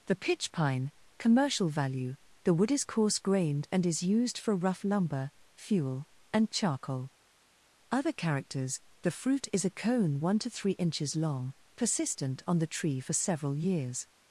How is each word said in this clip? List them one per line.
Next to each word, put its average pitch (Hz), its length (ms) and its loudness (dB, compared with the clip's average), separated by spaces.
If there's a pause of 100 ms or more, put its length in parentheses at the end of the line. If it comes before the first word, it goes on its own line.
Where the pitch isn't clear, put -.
The 190 80 2
Pitch - 360 -2
Pine. 135 400 0 (280)
Commercial 233 500 4
value: 131 480 -2 (260)
The 180 120 6
wood 208 160 4
is 285 120 0
coarse 214 360 2
grained 165 520 0
and 185 140 2
is 170 160 0
used 214 340 2
for 214 200 0
rough 185 280 -2
lumber, 160 460 -2 (260)
fuel, 139 520 -2 (260)
and 220 160 2
charcoal. 135 600 -2 (840)
Other 277 200 0
characters: 135 720 -2 (220)
The 175 80 2
fruit 269 420 -2
is 190 100 0
a 196 60 0
cone 190 500 0
one 185 200 2
to 240 100 -4
three - 260 -2
inches 160 400 -2
long, 135 380 -2 (220)
persistent 220 720 -2
on 180 100 2
the 160 140 0
tree 139 280 -2
for - 140 -6
several 143 420 -2
years. 151 520 -2 (240)